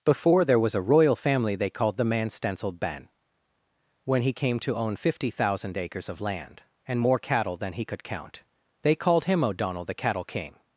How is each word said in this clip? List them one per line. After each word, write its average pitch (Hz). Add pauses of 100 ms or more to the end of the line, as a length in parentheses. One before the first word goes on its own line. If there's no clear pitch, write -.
Before 170
there 135
was 110
a 104
royal 139
family 120
they 98
called 107
the 120
man 113
"Stenciled 98
Ben." 98 (960)
When 131
he 131
came 120
to 123
own 110
fifty 135
thousand 101
acres 90
of 85
land 92 (240)
and 123
more 123
cattle 104
than 95
he 113
could -
count, - (380)
they 151
called 170
him 180
O'Donnell 92
"the 95
Cattle 101
King." 80 (220)